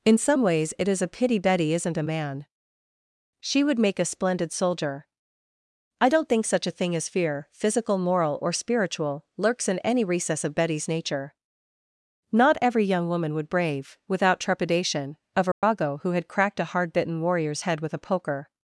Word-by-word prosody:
In 220 0 +7
some 285 +5 +3
ways 160 -7 +2
it 180 - 0
is 195 -1 +1
a - - 0
pity 235 +6 +1
Betty 180 -5 +2
isn't 170 0 -2
a 160 - -1
man. 150 -2 -5 0.9
She 280 0 +2
would 290 -2 +2
make 205 -5 +2
a 180 - +2
splendid 180 -1 -1
soldier. 160 -6 -2 0.9
I 250 - +6
don't 320 0 +3
think 230 -3 +2
such 190 -3 +1
a 180 - -2
thing 175 0 -2
as 160 -1 -2
fear, 155 -6 -2
physical, 215 -2 0
moral, 180 -4 +1
or - - -1
spiritual, 165 -9 -2
lurks 215 +4 +1
in 190 - 0
any 235 +4 +1
recess 175 -5 -1
of 155 -3 -4
Betty's 165 -2 0
nature. 150 -4 -4 1.0
Not 255 +8 +6
every 235 -3 +3
young 180 -3 0
woman 170 -3 -2
would 155 -1 -4
brave, 155 -6 -2
without 190 -2 +3
trepidation, 170 -6 -1 0.2
a 190 - +4
virago 180 -6 0
who 180 - -2
had 175 -2 -2
cracked 200 0 +1
a 180 - 0
hard 180 -1 -2
bitten 165 -2 -1
warrior's 165 -4 -1
head 165 -5 -2
with 160 -1 -6
a 165 - -5
poker. 150 -6 -4
175 Hz, 185 wpm, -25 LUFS, 160-200 Hz, 1.0 s, In